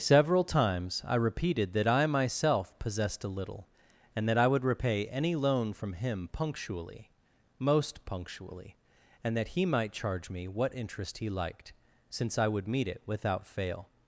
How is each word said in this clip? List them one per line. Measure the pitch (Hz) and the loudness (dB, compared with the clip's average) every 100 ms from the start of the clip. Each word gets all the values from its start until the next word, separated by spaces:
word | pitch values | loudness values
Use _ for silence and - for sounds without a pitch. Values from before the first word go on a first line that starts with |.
Several | - 143 151 180 | 10 8 8 2
times | 180 156 110 90 90 - - | 4 2 2 0 -4 -6 -2
I | |
repeated | 120 117 - 175 151 95 | 2 2 0 0 0 0
that | 107 104 | 2 4
I | 127 156 | 4 2
myself | 143 127 - 156 98 95 - | 2 0 2 2 2 -2 -6
possessed | 117 104 104 - | -4 -2 -2 -2
a | 104 | -6
little, | 95 92 104 - _ _ _ _ | -6 -8 -10 -16 _ _ _ _
and | - 110 | -2 2
that | 113 | 4
I | 123 | 4
would | 135 | 4
repay | 127 120 127 104 | 2 0 0 0
any | 104 131 165 | -2 -2 -2
loan | 165 139 131 110 | 0 2 2 0
from | 101 101 | -4 -6
him | 87 123 101 87 | -4 -4 -4 -6
punctually, | - 156 139 - 90 85 107 - _ _ _ _ _ | -4 -4 -4 -6 -6 -8 -14 -20 _ _ _ _ _
most | 135 151 143 - | 2 2 2 -10
punctually, | - 95 87 - 92 87 - _ _ _ _ _ | -8 -8 -6 -12 -12 -14 -16 _ _ _ _ _
and | 117 | -2
that | 113 107 180 | -2 0 0
he | |
might | 185 131 107 | 2 2 0
charge | - 107 92 - | -2 -2 -2 -4
me | 92 92 | -8 -6
what | 101 131 | -2 -2
interest | 127 110 - 95 - | -2 -8 -6 -8 -6
he | 110 | -4
liked, | 92 85 - - - _ _ _ | -2 -4 -6 -20 -20 _ _ _
since | - 117 - | -4 -2 2
I | 107 | 2
would | 104 | 0
meet | 95 131 110 | -2 -2 -2
it | - | -4
without | - 107 107 92 | -6 -2 0 -2
fail. | - - 92 90 101 _ | -4 -4 -4 -4 -10 _